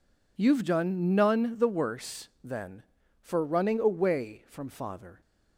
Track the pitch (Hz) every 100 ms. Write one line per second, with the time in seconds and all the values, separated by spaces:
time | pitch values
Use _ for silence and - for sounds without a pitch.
0 | _ _ _ - 220 285 165 165 175 185
1 | 175 196 208 226 233 226 233 180 123 123
2 | - - - _ 123 123 92 95 _ _
3 | _ _ - 175 151 170 202 220 220 170
4 | 190 151 110 107 _ - 135 - 113 92
5 | 92 90 _ _ _